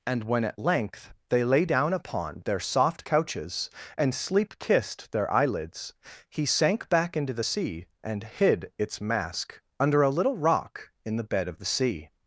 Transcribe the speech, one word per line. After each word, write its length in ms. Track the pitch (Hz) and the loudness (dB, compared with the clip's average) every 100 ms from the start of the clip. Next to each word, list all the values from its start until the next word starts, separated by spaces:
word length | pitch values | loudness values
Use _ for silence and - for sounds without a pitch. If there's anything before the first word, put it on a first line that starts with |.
| - | -2
And 160 | 123 | -4
when 200 | 107 120 | 0 0
at 140 | 113 - | 0 -2
length 560 | 127 165 104 - - - _ | 0 0 -2 -8 -20 -20 _
they 140 | 123 | 2
lay 220 | 120 139 | 4 4
down 300 | 170 131 151 | 4 2 2
upon 480 | 180 - 107 80 78 104 | -2 -4 -4 -4 -6 -4
their 140 | 98 | -2
soft 440 | - 135 147 - | 0 2 2 0
couches 680 | - 156 165 - 82 - - - - - | 0 0 0 -6 -6 -8 -10 -12 -12 0
and 160 | 139 | 0
sleep 440 | 123 - 190 214 - | 0 0 0 0 -8
kissed 540 | - 175 107 - - | 2 2 2 -12 -6
their 180 | 110 98 | -2 2
eyelids, 640 | 113 139 92 80 - - _ - - _ | 2 2 0 -6 -10 -14 _ -20 -20 _
he 160 | - 143 | -4 -2
sank 420 | - 156 226 - | 2 2 2 2
back 260 | 165 170 160 | 0 2 -2
into 180 | 139 | -2
the 100 | 117 | -2
sea 440 | 113 - 156 82 - _ | -2 -2 -4 -6 -10 _
and 200 | 107 104 | -6 -6
hid 480 | 107 - 196 101 90 - | -6 2 4 4 -2 -4
its 240 | 104 - | -4 -2
mask 580 | 107 113 85 - - - _ _ | -2 -2 -2 -6 -10 -14 _ _
under 220 | 143 147 | 2 4
a 80 | 139 | 4
little 260 | 143 233 226 | 2 0 2
rock 540 | 151 127 - - - _ | 2 2 0 -16 -20 _
in 120 | 113 110 | -4 -4
the 80 | |
bed 240 | 110 101 87 | 0 0 -2
of 100 | 80 | -6
the 80 | 95 | -6
sea. 440 | - 131 85 78 _ | 0 0 0 -10 _